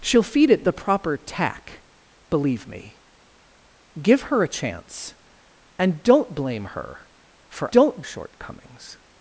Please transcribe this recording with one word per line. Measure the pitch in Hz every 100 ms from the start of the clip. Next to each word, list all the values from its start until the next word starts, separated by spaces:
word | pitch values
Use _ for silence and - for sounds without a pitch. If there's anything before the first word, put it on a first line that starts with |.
She'll | - 240
feed | - 285 294
it | 220
the | 185
proper | - - 196 170 143
tack, | - - 151 - - - _ _ _ _ _
believe | 156 143 117 -
me. | - 107 - _ _ _ _ _ _ _ _ _ 165
Give | 160 269
her | - 262
a | 170
chance, | - 123 85 - - - - _ _ _ _ _ -
and | 185 156
don't | 233 240 -
blame | 147 135 113
her | 98 - 58 - - _ _ _ _
for | - 147
don't | 240 294 -
shortcomings." | - - - _ - - - 123 - - _ _